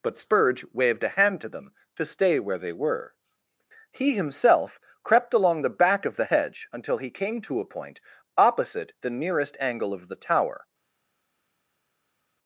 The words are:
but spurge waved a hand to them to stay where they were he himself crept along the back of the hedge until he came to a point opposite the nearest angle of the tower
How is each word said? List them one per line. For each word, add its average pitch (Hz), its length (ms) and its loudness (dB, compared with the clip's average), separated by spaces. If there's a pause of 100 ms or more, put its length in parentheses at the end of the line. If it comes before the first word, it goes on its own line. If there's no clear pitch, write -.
but - 160 -4
spurge 139 560 2
waved 120 300 2
a 107 60 -2
hand 196 320 0
to 110 80 -10
them 82 240 -14 (220)
to 160 100 -4
stay 170 340 2
where 98 180 -4
they 87 160 -6
were 95 420 -6 (760)
he 269 240 -2
himself 147 640 2 (240)
crept - 300 2
along 180 280 2
the 131 80 0
back 185 360 2
of 123 100 -2
the 113 100 0
hedge 104 500 -2
until 123 260 -4
he 123 120 -8
came 220 320 -6
to 131 160 -4
a 98 60 -4
point - 360 -12 (360)
opposite 165 640 2
the 123 100 -4
nearest 147 480 -4
angle 117 340 -2
of 90 140 -10
the 92 80 -10
tower - 540 -2 (1800)